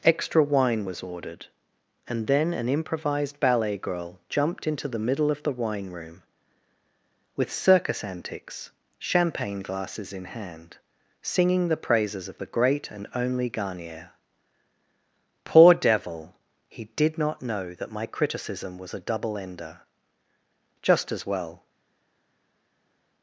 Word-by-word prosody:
Extra 160 -1 +5
wine 130 -8 +2
was 90 -2 -6
ordered, 90 -2 -10 0.6
and 115 -2 -3
then 155 +5 +3
an 120 -6 -2
improvised 145 -1 -1
ballet 120 -7 +2
girl 90 -1 -6
jumped 150 +4 -1
into 150 -2 -2
the 115 -4 -4
middle 135 +7 +1
of 150 0 -2
the 150 - 0
wine 110 -6 -4
room, 85 0 -12 1.1
with - - -1
circus 185 -2 +4
antics, 95 -4 -9 0.3
champagne 160 - 0
glasses 95 +1 -7
in 95 -1 -8
hand, 90 -5 -11 0.4
singing 180 0 +2
the 160 - +2
praises 105 - 0
of - - -15
the - - -6
great 130 +5 +1
and 100 -1 -10
only 125 0 -1
Garnier! 90 -5 -7 1.3
Poor 170 +2 +11
devil, 90 - 0 0.3
he 110 -1 -12
did 155 +2 +2
not 150 -2 -1
know 100 -7 -4
that - - -9
my - - -4
criticism 90 -1 -4
was 90 -1 -11
a - - -5
double 110 -1 -3
ender. 95 -3 -9 1.0
Just - - +3
as - - -4
well. 90 -3 -5
110 Hz, 130 wpm, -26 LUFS, 95-145 Hz, 1.3 s, Poor